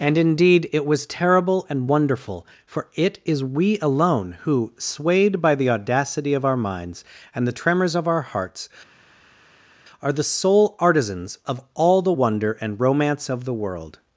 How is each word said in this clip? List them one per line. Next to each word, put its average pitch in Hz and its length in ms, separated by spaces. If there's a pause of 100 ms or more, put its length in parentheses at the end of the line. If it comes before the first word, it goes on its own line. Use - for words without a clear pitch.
And, 147 160
indeed, 165 540
it 147 140
was 147 200
terrible 185 600
and 131 220
wonderful; 135 580 (220)
for - 260
it 175 300
is 147 180
we 165 380
alone 139 600
who, 123 360
swayed 185 640
by 156 140
the 131 140
audacity 131 640
of 135 100
our 135 120
minds 90 480 (300)
and 123 140
the 123 100
tremors 175 380
of 165 100
our 165 160
hearts, - 460 (1300)
are 139 100
the 143 100
sole 202 560
artisans 107 680
of 127 160 (100)
all 180 300
the 180 100
wonder 110 500
and 107 200
romance 143 500
of 123 140
the 127 100
world. 92 460 (160)